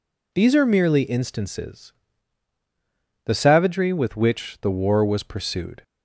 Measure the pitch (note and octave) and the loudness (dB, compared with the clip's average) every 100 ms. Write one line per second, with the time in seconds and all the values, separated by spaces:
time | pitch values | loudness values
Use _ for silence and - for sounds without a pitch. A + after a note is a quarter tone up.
0 | _ _ _ - A#3 D4 C4 G3 F3 D3 | _ _ _ 0 2 4 2 2 2 2
1 | A#2 B2 B2+ - G2 - D#2+ - - _ | 0 -4 -4 -6 -8 -8 -12 -14 -20 _
2 | _ _ _ _ _ _ _ _ _ _ | _ _ _ _ _ _ _ _ _ _
3 | _ _ - A2 C#3+ D#3+ F#3 F3+ F#3 F3+ | _ _ -6 2 4 4 2 -2 -4 -2
4 | A#2+ G#2+ A2+ A#2 - - G2+ F#2 F#2+ G#2 | -4 0 0 0 -10 -6 -4 -2 0 2
5 | G#2 G#2 - G2 - F#2 F2 - _ _ | 2 -2 -4 -10 -8 -8 -8 -14 _ _